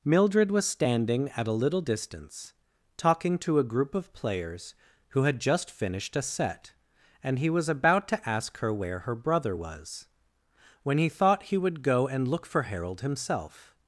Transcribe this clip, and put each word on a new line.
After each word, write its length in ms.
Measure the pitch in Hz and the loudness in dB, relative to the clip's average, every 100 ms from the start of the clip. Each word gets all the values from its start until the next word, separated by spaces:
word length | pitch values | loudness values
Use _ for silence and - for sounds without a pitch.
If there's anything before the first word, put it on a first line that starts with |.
Mildred 460 | 143 170 202 208 202 | 4 4 4 4 2
was 180 | 202 - | 2 0
standing 600 | - 131 117 117 120 139 - | 0 2 2 2 0 -2 -4
at 100 | 110 | -2
a 40 | |
little 300 | 110 135 185 | 0 0 0
distance 720 | 143 107 - 82 - - - _ _ _ _ | -2 -4 -4 -14 -16 -16 -18 _ _ _ _
talking 420 | - 165 165 180 175 | 0 2 2 0 0
to 200 | - 151 | 2 2
a 40 | |
group 320 | 131 117 139 | 4 0 0
of 160 | 196 180 | -2 -6
players 640 | - 113 95 82 87 - - _ _ _ | -6 -2 -2 -4 -8 -14 -20 _ _ _
who 140 | 135 | 0
had 160 | 139 123 | 0 0
just 320 | - 170 - | 0 0 -2
finished 460 | - 98 92 - 147 | -4 -4 -4 -4 -4
a 40 | |
set, 520 | - - 123 - - _ _ _ _ _ | -4 -2 -4 -4 -16 _ _ _ _ _
and 160 | 131 131 | -2 0
he 100 | 160 | 2
was 200 | 170 156 | 2 0
about 400 | 143 160 190 - | 2 4 4 2
to 200 | 214 - | -4 -2
ask 280 | 110 - - | -4 -4 -4
her 160 | 113 | -2
where 260 | 107 90 92 | -2 -4 -4
her 160 | 123 | -6
brother 400 | 117 151 165 123 | -4 0 0 0
was, 520 | 87 82 78 - - - _ _ _ _ _ - _ | -4 -6 -12 -14 -16 -16 _ _ _ _ _ -20 _
when 140 | 139 143 | 0 2
he 100 | 160 | 2
thought 360 | - 190 196 | 4 4 4
he 140 | - 190 | 0 0
would 240 | 185 160 | 0 0
go 280 | 131 127 131 | 2 2 2
and 180 | 135 127 | 0 0
look 180 | 165 | -2
for 180 | - 160 | -2 -2
Harold 360 | 120 95 87 92 | -2 -4 -6 -6
himself. 720 | 135 139 - 139 78 - - _ | -6 -6 -4 -4 -6 -16 -20 _